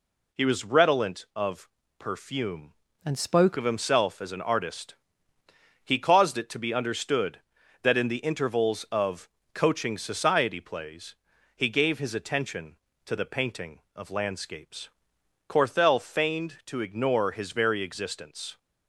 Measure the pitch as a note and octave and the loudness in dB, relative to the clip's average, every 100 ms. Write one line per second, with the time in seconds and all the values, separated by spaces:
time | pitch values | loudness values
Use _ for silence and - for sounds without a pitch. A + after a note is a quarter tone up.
0 | _ _ _ - C3 A#2+ G#2 C#3+ E3+ C3+ | _ _ _ 0 2 2 2 6 6 4
1 | G#2 F2+ - G#2+ G2+ F2 - _ _ _ | 0 -4 -12 -4 -4 -4 -16 _ _ _
2 | A2+ F#2 - C#3 A2 E2 D2+ _ _ _ | -8 -8 -6 -4 -4 -6 -14 _ _ _
3 | D3+ C3+ - E3+ F#3 C#3 A#2+ A2+ - C3 | -8 -6 2 4 4 4 -2 -2 2 4
4 | G2+ - F#2+ F#2 - A2+ E2+ - - - | 2 -4 -10 -8 0 0 0 -10 -16 -20
5 | _ _ _ _ _ _ _ _ - C3 | _ _ _ _ _ _ _ _ -2 0
6 | - F3+ F#3 A#2+ A2 B2 A#2 A#2 A#2 A2+ | 6 6 6 0 -6 -6 -2 -2 -2 -4
7 | - C3+ F#2+ - _ _ _ _ B2+ B2 | 0 0 0 -6 _ _ _ _ 4 4
8 | A#2+ B2 D3+ D3+ C3+ A#2 A2 G#2+ - A2 | 2 -2 -4 -2 0 2 2 0 -2 0
9 | G2 F2+ - _ _ - D#3 D#3 B2 G#2+ | 0 -2 -16 _ _ 0 2 2 -4 -6
10 | - G#2 D#3 F3 A#2 F2+ - F2+ D#2 E2 | -8 0 2 2 0 -4 -10 -10 -10 -14
11 | - _ _ _ _ _ B2 B2+ D#3 C#3+ | -20 _ _ _ _ _ -2 0 0 -2
12 | C3+ A2 - C#3 C3+ F#2 D#2+ D2+ _ _ | -6 -6 -4 -4 -4 -10 -12 _ _ _
13 | - G#2 F#2+ - C3 - E2+ D2+ _ - | -8 -6 -4 -4 -6 -6 -14 -14 _ -16
14 | F#2+ G2 G2+ F#2+ - D#2+ - - - _ | -8 -4 -4 -6 -12 -14 -14 -18 -18 _
15 | _ _ _ _ _ D#3 C3 - E3+ B2+ | _ _ _ _ _ 0 2 4 4 4
16 | - - D#3 D#3+ E3 D3 - B2+ G#2 G#2+ | 0 -2 -2 -2 -8 -12 -10 -6 -6 -2
17 | C3 A#2+ G2+ G2 G2 A2 A2+ G#2+ F#2+ - | 0 2 0 -2 -6 0 0 0 -6 -6
18 | G2 - D#2 - - - _ _ | -8 -8 -14 -14 -14 -16 _ _